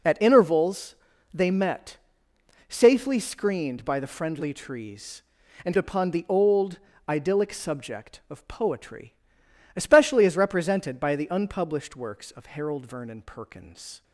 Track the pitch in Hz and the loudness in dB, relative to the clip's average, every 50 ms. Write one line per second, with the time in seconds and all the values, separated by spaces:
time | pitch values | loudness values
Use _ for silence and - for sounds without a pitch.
0 | _ 170 151 - 208 233 277 254 190 151 165 156 160 180 196 - - - - _ | _ 0 0 4 4 8 8 8 8 6 2 2 2 0 -2 -6 -12 -16 -20 _
1 | _ _ _ _ _ _ - 156 185 180 190 190 196 180 143 - - - - _ | _ _ _ _ _ _ -2 -2 0 0 2 0 0 -2 -2 -6 -10 -20 -20 _
2 | _ _ _ _ _ _ _ _ _ _ _ _ _ _ - - 240 233 269 247 | _ _ _ _ _ _ _ _ _ _ _ _ _ _ 2 8 8 8 8 6
3 | - 269 269 233 - - - - - 202 196 180 156 139 123 117 113 - 139 139 | 0 -2 -2 -2 -4 -6 -8 -4 -2 -2 -2 -2 -4 -4 -6 -6 -4 -4 -4 -4
4 | 135 131 - - 165 160 160 156 147 147 135 - - - 135 120 110 107 101 104 | -4 -8 -8 -6 -6 -6 -4 -6 -6 -8 -8 -10 -12 -12 -12 -10 -10 -12 -14 -16
5 | - - - - _ _ _ _ _ _ - - - 180 175 196 - - - 190 | -18 -18 -20 -20 _ _ _ _ _ _ -20 -10 -8 0 0 0 0 0 -2 -2
6 | 185 180 160 170 170 - 190 190 202 208 202 196 196 196 175 - - _ _ _ | -2 0 -2 -4 -2 0 2 4 4 4 4 2 0 -2 -6 -16 -20 _ _ _
7 | _ - 151 151 139 180 196 202 208 202 - - - 170 151 139 123 - 117 104 | _ -4 -4 -2 0 0 0 0 0 -2 -6 -12 -8 -6 -8 -8 -8 -12 -12 -12
8 | - - - - _ _ 143 - _ - - - 233 202 135 107 - - 113 - | -12 -18 -20 -20 _ _ -18 -18 _ -20 -6 -4 -2 -2 -2 -4 -10 -18 -18 -18
9 | - 113 _ _ _ _ _ _ _ _ _ _ _ _ _ 180 - - 294 302 | -18 -20 _ _ _ _ _ _ _ _ _ _ _ _ _ -10 2 6 8 8
10 | 294 - 277 240 208 185 151 180 196 196 196 180 160 180 196 190 - 147 127 127 | 8 6 4 4 4 4 4 2 0 2 0 -2 0 0 -2 -2 -4 -6 -6 -4
11 | - 143 143 143 151 143 175 190 208 196 - 196 175 160 151 143 - - - 135 | -2 -2 -2 -2 -2 -4 -2 -4 -4 -4 -4 -6 -4 -4 -4 -6 -6 -10 -12 -10
12 | 123 110 104 _ - - - 127 - - - 147 151 151 147 139 127 120 127 123 | -10 -10 -10 _ -18 -20 -20 -20 -20 -16 -10 -8 -6 -6 -6 -8 -10 -12 -14 -12
13 | 120 117 113 110 - - - 120 110 _ - 92 95 95 85 - - - - - | -12 -12 -14 -16 -16 -18 -16 -16 -16 _ -18 -20 -20 -20 -20 -20 -18 -18 -20 -20
14 | _ _ | _ _